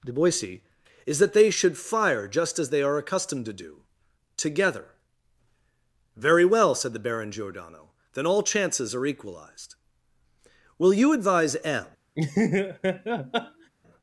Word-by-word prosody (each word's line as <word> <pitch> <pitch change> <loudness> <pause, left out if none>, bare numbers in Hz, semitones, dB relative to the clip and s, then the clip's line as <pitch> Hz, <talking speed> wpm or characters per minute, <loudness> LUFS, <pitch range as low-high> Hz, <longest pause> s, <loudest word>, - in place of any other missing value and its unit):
de 125 - -9
Boissy, 160 - -1 0.4
"is 150 - -2
that 205 - +3
they 215 0 +7
should 180 -1 +1
fire 215 - 0
just 165 +8 -2
as 150 -5 -3
they 150 -2 +1
are 140 +1 0
accustomed 170 -5 -4
to 110 -1 -10
do, 80 -5 -18 0.6
together." 175 +4 -1 1.2
"Very 175 +1 +5
well," 225 +3 +5
said 120 - -4
the 115 +2 -11
Baron 115 -3 -5
Giordano, 90 -6 -14 0.2
"then 135 +4 -5
all 195 +4 +2
chances 195 - -1
are 125 +2 -3
equalized." 145 -2 -10 1.0
"Will 185 +2 +5
you 260 +9 +4
advise 180 - +2
M. 155 -2 -4
160 Hz, 130 wpm, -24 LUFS, 125-190 Hz, 1.2 s, they